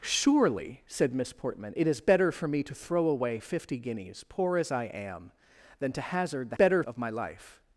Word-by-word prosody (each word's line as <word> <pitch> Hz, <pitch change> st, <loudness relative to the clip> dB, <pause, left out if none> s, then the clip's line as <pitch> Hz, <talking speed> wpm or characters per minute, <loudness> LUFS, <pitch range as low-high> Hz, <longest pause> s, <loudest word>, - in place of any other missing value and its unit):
"Surely," 280 Hz, -, +3 dB
said 130 Hz, -, +1 dB
Miss 130 Hz, -1 st, -2 dB
Portman, 105 Hz, -4 st, -8 dB
"it 165 Hz, -, +3 dB
is 155 Hz, -, +1 dB
better 190 Hz, -3 st, +6 dB
for 165 Hz, -, -5 dB
me 145 Hz, -1 st, 0 dB
to 140 Hz, 0 st, -12 dB
throw 170 Hz, +2 st, 0 dB
away 125 Hz, -6 st, 0 dB
fifty 150 Hz, +3 st, -5 dB
guineas, 115 Hz, -6 st, -9 dB
poor 180 Hz, -2 st, 0 dB
as 165 Hz, -3 st, 0 dB
I 125 Hz, -3 st, -1 dB
am, 95 Hz, -4 st, -10 dB, 0.5 s
than 135 Hz, -1 st, -2 dB
to -, -, -5 dB
hazard 155 Hz, -9 st, -3 dB
the -, -, -7 dB
better 190 Hz, -3 st, +6 dB
of 120 Hz, -3 st, -11 dB
my 120 Hz, -1 st, -3 dB
life. 115 Hz, +1 st, -9 dB
140 Hz, 200 wpm, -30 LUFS, 120-175 Hz, 0.5 s, better